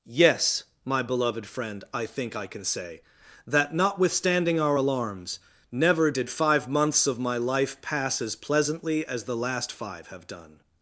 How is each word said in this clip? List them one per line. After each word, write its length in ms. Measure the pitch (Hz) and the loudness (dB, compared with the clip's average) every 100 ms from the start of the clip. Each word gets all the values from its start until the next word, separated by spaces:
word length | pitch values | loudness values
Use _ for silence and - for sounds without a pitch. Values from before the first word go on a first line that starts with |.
Yes, 580 | - 120 165 110 - - - _ | -6 6 6 6 0 -2 -8 _
my 200 | - 135 | -2 -2
beloved 420 | 120 127 120 110 | 0 0 0 -2
friend, 380 | 101 - 113 104 - | -8 -6 -6 -8 -8
I 140 | 120 113 | -8 -6
think 280 | - 120 | -6 -6
I 120 | 107 98 | -6 -8
can 180 | 104 | -8
say, 360 | 95 104 87 80 _ _ - - | -6 -6 -6 -14 _ _ -20 -20
that 280 | - 143 143 | 0 2 2
notwithstanding 840 | 160 196 185 180 - 185 180 170 165 | 2 0 2 0 2 2 2 2 2
our 160 | 151 | 2
alarms, 640 | 143 135 131 113 95 87 - _ _ _ | 2 2 0 -2 -6 -10 -12 _ _ _
never 380 | 120 165 165 156 | 2 2 4 2
did 220 | 135 120 | 2 -4
five 380 | - 156 151 120 | 0 4 4 2
months 400 | 147 151 - 139 | 2 2 2 0
of 100 | 120 | 0
my 200 | 123 120 | -2 0
life 440 | 120 135 135 - | 0 2 0 -2
pass 400 | - 147 135 - | -6 -2 -2 -2
as 140 | 113 - | -4 -6
pleasantly 680 | - 147 147 165 160 156 151 | 0 2 2 -2 -2 -2 -2
as 180 | 127 | -6
the 120 | 107 117 | -4 -4
last 360 | 123 123 - | -2 -2 -6
five 360 | - 107 87 80 | -8 -10 -10 -14
have 200 | 92 87 | -16 -14
done. 320 | 90 80 76 _ _ | -16 -16 -20 _ _